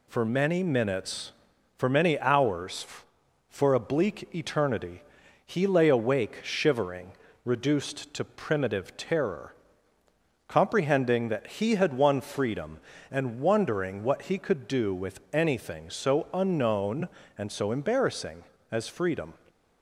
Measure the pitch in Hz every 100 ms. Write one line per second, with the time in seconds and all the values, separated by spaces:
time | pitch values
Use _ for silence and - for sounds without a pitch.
0 | _ 127 110 131 147 175 185 127 104 95
1 | - - - _ _ _ _ _ 127 139
2 | 175 139 123 143 123 87 92 - - -
3 | _ _ _ _ _ - 139 127 104 139
4 | 202 - - 175 - 151 143 104 90 87
5 | - - - _ - 175 196 180 160 127
6 | 113 139 107 - - - 156 123 90 90
7 | 92 - - _ 120 120 139 147 - -
8 | - - 120 - - 151 123 101 90 -
9 | - 165 120 76 - - _ _ _ _
10 | _ _ _ _ - 147 147 226 151 139
11 | 123 120 117 107 - - 220 208 185 127
12 | 143 139 - - 127 92 78 78 - -
13 | - 131 131 113 156 214 170 101 95 98
14 | 110 139 - 190 - 165 113 131 104 92
15 | 92 - _ 147 165 120 - 80 80 -
16 | 135 143 - 180 196 170 117 104 101 127
17 | 175 - - - 104 - 104 127 147 262
18 | 185 - 85 82 - _ _ 113 - -
19 | 175 139 80 - _ _ _ _